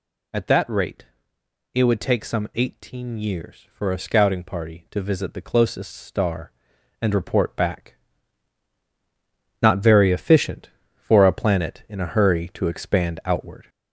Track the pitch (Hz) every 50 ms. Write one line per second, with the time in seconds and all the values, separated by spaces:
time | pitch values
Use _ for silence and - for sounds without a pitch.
0 | _ _ _ _ _ _ - 104 - - 135 165 165 - 113 101 90 - - -
1 | - _ _ _ _ _ _ _ _ _ _ _ _ _ _ 123 127 120 117 110
2 | - - 123 113 - - - 110 107 - _ 113 127 - _ _ - - - 127
3 | 123 123 117 107 107 107 98 85 78 - - - _ _ _ _ 104 95 92 92
4 | - - - 110 104 98 95 90 87 - - 87 82 80 82 82 _ _ - 104
5 | 95 101 98 90 95 85 _ 95 - - - 117 117 110 - - 95 - - -
6 | - - _ - 92 85 82 82 82 - _ _ _ _ _ _ _ _ _ _
7 | 120 107 98 98 90 - - 107 92 - _ - 92 85 87 - _ - _ _
8 | _ _ _ _ _ _ _ _ _ _ _ _ _ _ _ _ _ _ _ _
9 | _ _ _ _ _ _ _ _ _ _ _ _ - 110 110 98 101 113 110 104
10 | 101 92 90 87 - - 160 147 - - - - - _ _ _ _ _ _ _
11 | _ _ 113 104 98 95 90 - - 110 101 92 87 78 _ - - _ 107 95
12 | 90 82 - 110 101 98 87 85 85 85 _ - 95 85 85 - - - - 92
13 | 87 85 82 82 _ 90 90 - - 90 - - - _ _ _ _ _